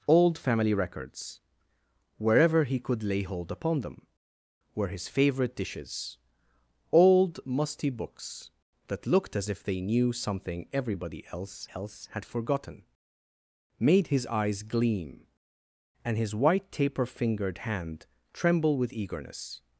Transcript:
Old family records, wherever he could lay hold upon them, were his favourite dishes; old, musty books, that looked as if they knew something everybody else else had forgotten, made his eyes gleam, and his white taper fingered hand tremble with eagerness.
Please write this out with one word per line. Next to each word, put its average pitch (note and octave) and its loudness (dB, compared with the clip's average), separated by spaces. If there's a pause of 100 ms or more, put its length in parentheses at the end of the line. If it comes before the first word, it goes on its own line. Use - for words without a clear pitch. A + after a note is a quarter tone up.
Old E3+ 6
family A2 2
records, F2 -6 (760)
wherever D3+ 4
he B2+ 0
could A#2 -2
lay G2 0
hold F2+ -6
upon D#3 -2
them, D#2 -10 (680)
were G2+ 0
his F#2 -8
favourite C3+ 0
dishes; - -8 (760)
old, F#3 6
musty C3 -2
books, - -10 (380)
that - -6
looked F3+ 0
as G2 -2
if G2+ -6
they F#2+ -2
knew A#2+ 2
something F#2+ -4
everybody F#2 -4
else - -10
else - -10
had G#2 -8
forgotten, A#2+ -6 (920)
made C#3+ 4
his B2+ 0
eyes G#2 -2
gleam, A2 -2 (760)
and A#2 -2
his G#2+ -2
white D#3 2
taper C#3 -2
fingered G#2 -2
hand F2 -6 (260)
tremble D#3 0
with B2 -2
eagerness. F#2 -8 (180)